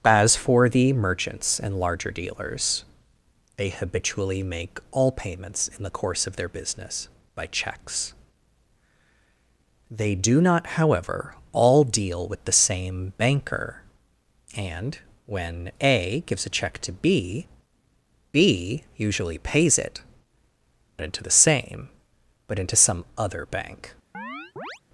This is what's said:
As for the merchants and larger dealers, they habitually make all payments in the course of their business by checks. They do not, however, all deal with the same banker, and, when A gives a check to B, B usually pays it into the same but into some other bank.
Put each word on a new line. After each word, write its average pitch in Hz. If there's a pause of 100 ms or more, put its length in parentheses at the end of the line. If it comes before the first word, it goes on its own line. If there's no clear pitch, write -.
As 110
for 123
the 127
merchants -
and 101
larger 87
dealers, - (720)
they 101
habitually 95
make 85 (120)
all 131
payments 92
in 104
the 95
course -
of 92
their 87
business - (280)
by -
checks. - (1800)
They 107
do 110
not, 175
however, 127 (180)
all 127
deal 92
with 98
the 95
same 92
banker, - (720)
and, 98 (300)
when 87 (120)
A 120
gives -
a -
check -
to -
B, 117 (840)
B 127 (100)
usually 101
pays 156
it - (1000)
into 82
the -
same - (580)
but 104
into 92
some 90 (100)
other 95
bank. - (1000)